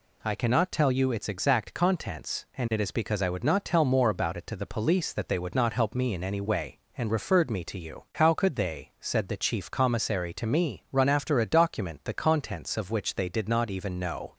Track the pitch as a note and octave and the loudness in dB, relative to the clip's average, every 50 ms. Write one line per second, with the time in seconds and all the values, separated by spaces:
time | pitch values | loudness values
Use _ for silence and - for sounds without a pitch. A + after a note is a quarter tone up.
0 | _ _ _ _ - A2 G#2 - - A2+ A#2+ C#3+ F3+ - - - D#3 C3+ B2+ C3 | _ _ _ _ -4 -4 -2 0 2 2 4 2 2 0 2 2 2 2 4 2
1 | C3 C3 A#2+ G#2+ - - G2 F2+ - C#3 C3 A2+ - - _ - F3 F#3 F#3+ - | 2 2 0 -2 -4 -6 -6 -2 2 2 2 2 0 -6 _ 0 2 2 2 0
2 | - - E2 - - - - - - _ _ - B2+ A#2 A#2 G#2 G#2 - - A#2+ | -4 -8 -8 -8 -8 -8 -8 -8 -10 _ _ -4 -2 0 0 0 0 0 -2 -4
3 | G#2 - A2 F#2 G2 F2+ F2+ F2+ F#2 C3+ F3 G3+ - - - E3+ D3+ C3 C3 C3 | 0 0 0 0 0 0 0 0 0 0 0 0 0 2 2 2 4 4 4 4
4 | B2+ A2+ F#2+ F#2+ F#2+ E2+ F2 F2+ - - G#2+ F#2 G2 - - A2+ A2 C3+ F3+ F#3+ | 4 2 2 0 -2 -2 -2 -6 -8 -8 -6 -6 -6 -4 -2 0 2 2 2 2
5 | - - - - F#2+ - G2+ F2+ F2 F2+ - C3 A#2+ A#2 - A#2+ A#2 G#2 - B2 | 0 -2 -4 -6 -2 0 -2 -2 -2 0 0 2 0 2 2 0 0 0 0 -2
6 | B2+ B2+ G2 E2 F2 F#2+ G2+ G2+ G2+ G2+ G2+ F2 D#2 C2 - _ _ _ _ - | -2 0 -2 -2 -2 -2 -2 -2 0 0 0 0 -2 -6 -10 _ _ _ _ -4
7 | A#2+ G#2+ A2 G#2+ - - F#3+ F3+ D#3+ B2 A#2 F#2 E2+ - - F2+ E2 D#2+ C2+ - | -2 0 0 -2 2 2 4 4 4 2 -2 -4 -4 -6 -8 -8 -8 -8 -10 -12
8 | - _ _ - D#3+ E3 E3 - - F#3+ C#3 A2+ G2 E2+ D#2 C#2+ C2+ _ _ _ | -14 _ _ 4 4 4 4 4 0 0 2 0 0 0 -2 -6 -10 _ _ _
9 | - - - A2+ G2+ F2+ G#2+ - - - A#2+ G2+ - - - - C3 B2 A#2+ A2+ | -8 -2 0 0 0 0 -4 -2 -2 -2 -2 -2 -4 -6 0 0 2 2 2 0
10 | - - G#2+ F#2 F2+ E2+ F2 - - A2 B2 E3 F3+ C#3+ G2+ - _ _ - C3+ | 0 -2 -2 -2 -2 -4 -4 -4 -2 0 2 2 0 0 -4 -8 _ _ 0 2
11 | C3 C#3 C#3+ D3 - - D3+ B2 A2+ G2+ - E3 E3+ D#3+ - - G2 E2+ D#2 - | 4 4 2 0 0 2 2 2 2 4 4 4 4 4 0 -4 -4 -4 -6 -6
12 | _ - G#2 - - D#3+ D#3+ D#3 - - G2+ D#2+ C#2+ - - A#2 F#2+ F#2 A2 G#2+ | _ -6 -6 0 2 2 2 2 0 -4 -8 -8 -6 -6 -4 -4 -2 -2 -2 -2
13 | - - - - F#2+ F2+ - A2+ G2+ G#2 A#2 A#2 A#2 A2 F#2+ F#2 F2 G2 F#2 F2+ | -2 -2 -4 -2 -4 -2 -2 -2 0 0 0 0 0 0 -4 -4 -2 -2 -2 -2
14 | F2+ F2 D#2 - - - - | -2 -4 -4 -6 -8 -10 -10